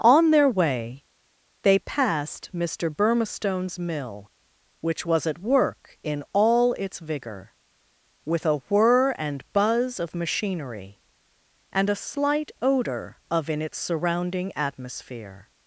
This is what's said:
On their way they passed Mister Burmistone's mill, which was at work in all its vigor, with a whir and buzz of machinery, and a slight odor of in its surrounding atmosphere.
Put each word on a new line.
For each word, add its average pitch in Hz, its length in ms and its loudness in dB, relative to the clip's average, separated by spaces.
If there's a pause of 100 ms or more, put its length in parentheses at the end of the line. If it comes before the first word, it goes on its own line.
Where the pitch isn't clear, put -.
On 311 300 6
their 294 180 6
way 139 560 0 (560)
they 196 160 6
passed 170 720 -2
Mister 170 380 -2
Burmistone's 202 880 -2
mill, 135 540 -6 (480)
which 165 260 -2
was 165 220 2
at 151 100 -2
work 208 640 0
in 147 220 -4 (100)
all 233 400 4
its 196 240 -6
vigor, 123 560 -8 (720)
with 165 180 0
a 151 240 0
whir 240 440 4
and 147 320 -4 (100)
buzz 233 460 2
of 165 160 -6
machinery, 147 840 -6 (720)
and 196 180 0
a 202 60 0
slight 294 560 -2 (100)
odor 151 560 -2 (100)
of 160 220 -2
in 151 100 -2
its 156 160 -6
surrounding 175 760 -4
atmosphere. 123 920 -8 (200)